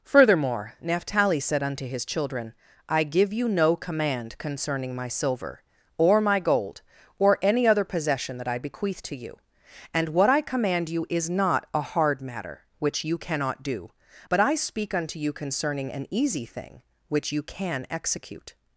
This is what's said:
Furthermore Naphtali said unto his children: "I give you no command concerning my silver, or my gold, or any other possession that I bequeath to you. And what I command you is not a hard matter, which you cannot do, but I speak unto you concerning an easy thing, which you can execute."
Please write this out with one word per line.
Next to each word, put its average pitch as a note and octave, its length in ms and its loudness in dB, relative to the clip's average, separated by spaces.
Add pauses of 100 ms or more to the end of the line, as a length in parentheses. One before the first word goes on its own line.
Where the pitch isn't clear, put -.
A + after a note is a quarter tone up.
Furthermore D3 760 4
Naphtali F3 580 0
said C#3+ 240 0
unto C#3 240 -4
his A#2+ 180 -6
children: B2 480 -6 (360)
"I D#3+ 140 2
give F3 280 2
you A#3 160 -2
no E3+ 280 4
command D3 640 -4
concerning C3+ 560 -4
my B2+ 120 -6
silver, A#2+ 540 -4 (340)
or F#3 240 6
my G#3 200 2
gold, C3+ 420 0 (380)
or G3 240 6
any A#3 240 4
other G#3 180 4
possession D3 520 -2
that B2 100 -6
I B2 100 -2
bequeath C#3+ 460 -6
to - 120 -8
you. A#2+ 220 -12 (560)
And E3 160 0
what F3 180 4
I C#4 140 4
command F#3+ 480 -2
you E3 180 -2
is E3 220 -2
not F3+ 420 2
a D3+ 100 0
hard D3 380 0
matter, A#2 460 -10 (140)
which - 260 -2
you E3 140 -2
cannot C#3+ 420 -4
do, A#2 300 -6 (380)
but - 100 2
I B3 160 4
speak G#3+ 380 -4
unto E3 260 -4
you D3 140 -2
concerning C#3+ 580 -4
an - 180 -6
easy G#3 360 -2
thing, - 360 -14 (280)
which D3 220 -2
you D3 100 -2
can D#3 480 -6
execute." - 640 -8 (240)